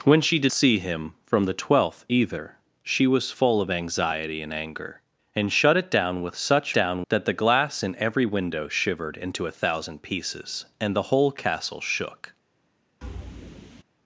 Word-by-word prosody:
When 150 +3 +7
she 160 +2 +3
did 135 -2 +3
see 125 -6 +5
him 85 -4 -6
from 100 - +2
the 95 - -2
twelfth - - +1
either, 120 -2 -1 0.3
she 130 - +2
was 130 -1 +2
full 120 -5 +2
of 95 -1 -2
anxiety 80 -2 -2
and 75 0 -8
anger, 80 0 -8 0.3
and 105 -2 -1
shut 150 +2 +6
it 185 0 0
down 90 - +1
with 90 0 -7
such 140 0 +1
down 90 -2 +1
that - - 0
the - - +1
glass 125 +6 +2
in 95 -3 -4
every 115 +3 0
window 95 -5 -3
shivered 80 -1 -2
into 90 0 -5
a - - -8
thousand 80 -1 -4
pieces, - - -6
and 105 -2 -2
the 100 - -1
whole 140 +1 +4
castle - - -4
shook. - - -4
100 Hz, 165 wpm, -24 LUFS, 85-130 Hz, 0.3 s, When